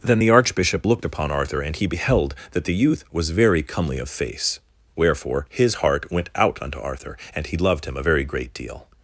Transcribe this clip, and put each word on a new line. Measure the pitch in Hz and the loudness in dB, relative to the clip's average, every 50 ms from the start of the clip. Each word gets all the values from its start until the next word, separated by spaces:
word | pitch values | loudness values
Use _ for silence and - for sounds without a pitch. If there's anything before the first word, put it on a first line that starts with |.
| - | 4
Then | - 120 | 4 4
the | 110 113 110 | 4 6 8
Archbishop | 113 123 120 - - - 92 - - 92 - | 8 8 6 6 0 0 0 0 0 0 2
looked | 104 117 - - | 2 0 2 0
upon | - - - 76 73 | -6 -4 -4 -2 -2
Arthur | 73 71 69 64 - 71 | 0 -2 -2 -2 -4 -4
and | 71 76 78 | -4 -4 -4
he | - 104 | -2 -2
beheld | 85 - 87 - - 131 98 73 69 69 - - - | -2 -2 -2 0 2 2 2 2 0 -4 -10 -16 -6
that | - 87 73 | -6 -4 -2
the | - 87 | -2 0
youth | 92 127 156 160 - - _ | 2 2 2 2 0 -6 _
was | - 85 82 78 | -4 -4 -2 -2
very | 82 101 117 110 90 80 | 2 2 4 4 4 2
comely | 73 - - 107 87 71 65 64 | 0 -2 -4 -4 -4 -2 -4 -6
of | 64 65 | -8 -8
face, | - - 71 57 - - - - - - _ _ _ _ _ _ _ | -6 -6 -6 -6 -6 -4 -4 -4 -6 -6 _ _ _ _ _ _ _
wherefore | - 82 82 76 - - 62 64 71 71 _ | 2 2 2 2 0 -4 -4 -4 -4 -4 _
his | - - 123 117 101 | 0 2 2 2 2
heart | - - 73 71 71 - - | 0 0 2 2 0 -2 -2
went | 87 87 85 - _ | -4 -4 -4 -4 _
out | - 107 101 - - | 0 0 0 0 -4
unto | - 73 71 - | -8 -8 -8 -6
Arthur | - 69 65 - - - - - - - | -6 -8 -8 -8 -10 -14 -14 -14 -18 -10
and | - - 80 | -8 -8 -6
he | - 101 | -4 -2
loved | 87 92 92 87 78 - | 0 2 2 2 0 -4
him | - 64 | -8 -8
a | 67 | -2
very | 69 82 80 71 69 | 0 2 2 2 0
great | 67 - 65 64 64 | -2 -6 -6 -8 -8
deal. | _ - 60 57 - - - _ _ _ | _ -12 -12 -12 -12 -14 -18 _ _ _